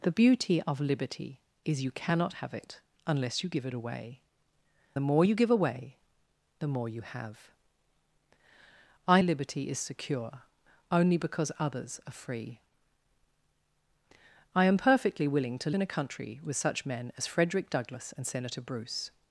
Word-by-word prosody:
The 180 - +3
beauty 225 -4 +6
of 145 0 -2
liberty 135 -2 -3 0.2
is 150 -4 -1
you 130 - -2
cannot 170 +5 0
have - - -9
it - - -12 0.2
unless 135 -5 0
you 185 - -3
give 155 -6 -3
it 130 - -6
away, 120 +1 -8 0.7
the 140 0 -1
more 150 +3 +6
you 200 +6 +6
give 235 +2 +4
away 135 - +1 0.6
the 155 - -3
more 125 -5 -2
you 115 +1 -9
have. 110 0 -12 1.6
I 180 +1 +9
liberty 145 -6 -1
is 135 - -3
secure 130 -2 -5 0.5
only 175 0 +5
because 160 -2 -2
others 140 -5 -4
are - - -11
free. 115 -3 -9 1.9
I 185 0 +6
am 190 +1 +6
perfectly 210 - +4
willing 130 -4 0
to 155 - -3
in 195 - +2
a - - -2
country 135 - -6
with 145 -4 -4
such - - 0
men 120 -2 -6
as 130 - -2
Frederick 175 +2 +1
Douglass 125 +1 -5
and 130 - -8
Senator 125 0 -4
Bruce. 120 -2 -6
140 Hz, 150 wpm, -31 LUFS, 125-170 Hz, 1.9 s, I